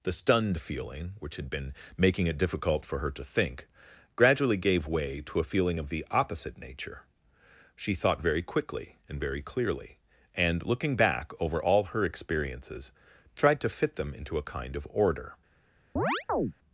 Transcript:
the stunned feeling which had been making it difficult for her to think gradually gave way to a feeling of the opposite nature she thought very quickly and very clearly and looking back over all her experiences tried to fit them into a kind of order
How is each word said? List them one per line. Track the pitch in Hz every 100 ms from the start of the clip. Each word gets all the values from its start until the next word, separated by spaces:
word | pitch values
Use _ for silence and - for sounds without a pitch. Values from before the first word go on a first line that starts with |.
the | -
stunned | 90 - 117 107 80
feeling | - 67 58 67 87 101
which | -
had | - 69
been | 73 67 - -
making | - 95 92
it | 85 76
difficult | 90 80 87 78
for | - 69
her | 73
to | 67
think | 65 - 78 64 - _ - - _
gradually | - 123 139 135 101
gave | 98 90 80
way | 80 71 71 73
to | 85
a |
feeling | 80 98 90 82
of | 73
the | 80 -
opposite | 117 135 - - -
nature | 62 65 - - _ _ _ _ _ - - -
she | -
thought | 92 101 -
very | 80 78
quickly | - - - 60 - - -
and | 73
very | 71 71
clearly | 69 - 113 67 53 - _ _ _
and | - 87 85
looking | - 127 151
back | 113 107 62 - -
over | 82 80
all | 87 101
her | 101 110
experiences | 92 - - 78 71 64 - 58 - _ - - _ -
tried | 147 147
to | 113
fit | - 151 -
them | 73
into | 64 69 78
a |
kind | - 69 64 69
of | -
order | 101 101 73 - - _ _ _ _ _ - 523 - 740 254 214 - _